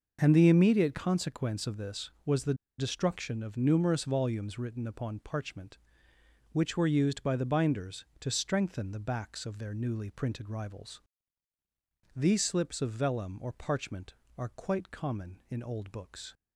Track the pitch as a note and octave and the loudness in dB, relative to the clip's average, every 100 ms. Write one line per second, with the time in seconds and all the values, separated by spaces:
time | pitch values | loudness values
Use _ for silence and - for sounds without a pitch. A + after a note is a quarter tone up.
0 | _ - D3 D#3 E3+ E3 G3 A3 D#3 - | _ 4 6 10 10 10 8 6 2 0
1 | F3+ F3+ - - B2 G#2+ - G#2+ G2+ G#2 | 0 0 -2 -4 -4 -2 -4 -6 -8 -8
2 | - _ - C#3 C#3+ C3+ _ - C3+ - | -12 _ 0 0 2 -4 _ -6 -6 0
3 | F3+ - - A2+ A2 A2+ C3 D#3+ F3 E3 | -2 -2 -6 -6 -4 0 4 4 4 0
4 | C3+ C3+ B2+ A2 G2+ A2 A#2+ A#2 A2+ G#2 | 0 0 0 -2 -4 -6 -8 -6 -8 -6
5 | A2+ G#2+ - D3+ - - F#2 - _ _ | -8 -8 -6 -6 -6 -12 -16 -20 _ _
6 | _ _ _ _ _ D#3 E3 - E3 D3 | _ _ _ _ _ -2 0 2 2 4
7 | C#3 C3+ C#3 C3 B2+ D3 D#3+ A#2 F#2 - | 4 0 -2 -2 2 4 4 2 -4 -14
8 | - _ C3 - - G3 F#3+ - F#2+ G#2+ | -18 _ -4 -4 0 0 0 -2 -6 -6
9 | G#2 A#2+ G#2 - A2 G#2 G#2+ G#2+ A#2+ A2+ | -4 -4 -6 -10 -10 -8 -8 -4 -4 -4
10 | G#2 - C3 A2 G#2 A2 G#2 G2 - - | -6 -4 -4 -4 -8 -8 -8 -12 -16 -20
11 | _ _ _ _ _ _ _ _ _ _ | _ _ _ _ _ _ _ _ _ _
12 | _ B2+ D3+ G#3 - F3 E3+ - B2+ A2 | _ 0 2 2 2 -2 -2 -4 -4 -2
13 | C#3 B2 F#2 F#2+ B2 - - C#3 - F#2 | -2 -2 -6 -8 -10 -8 -4 -4 -4 -10
14 | - _ _ - B2 - - F#3+ F#3+ - | -10 _ _ -10 -10 -8 -4 -4 -4 -6
15 | D3+ A2 F2+ F#2 _ A#2+ A#2+ A2+ G2 G#2 | -4 -4 -6 -16 _ -8 -6 -8 -8 -12
16 | F#2 - - _ _ | -14 -16 -18 _ _